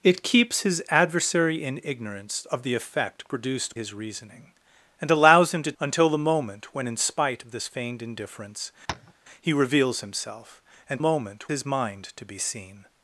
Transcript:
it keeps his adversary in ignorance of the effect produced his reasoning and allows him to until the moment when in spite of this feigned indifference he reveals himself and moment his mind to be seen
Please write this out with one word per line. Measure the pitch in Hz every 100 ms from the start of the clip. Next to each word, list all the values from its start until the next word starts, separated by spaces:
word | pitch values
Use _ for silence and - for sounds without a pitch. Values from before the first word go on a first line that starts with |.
it | 190 180
keeps | - 240 240 -
his | 202 165 -
adversary | 156 175 170 - 170 165 160
in | 143 139
ignorance | 151 127 107 101 104 - -
of | 135
the | 127
effect | 120 - 151 107 - -
produced | 127 127 131 -
his | 117 107
reasoning | 104 110 101 107 - - _ _ _ _ _
and | 156
allows | 156 156 170 175
him | 170
to | 151 -
until | 143 170 165
the | 151
moment | 151 160 117 104 -
when | 139 123
in | 113
spite | - - 143 120
of | 120
this | 113 -
feigned | 131 120 120
indifference | 117 110 101 - 104 104 - _ - - - _ - -
he | -
reveals | 143 131 143 131 110
himself | 101 - 107 107 - - _ - _
and | 139
moment | 160 160 101 107 -
his | 143
mind | 135 135 113 98 95 -
to |
be | 101 98
seen | - 113 95 101 95 _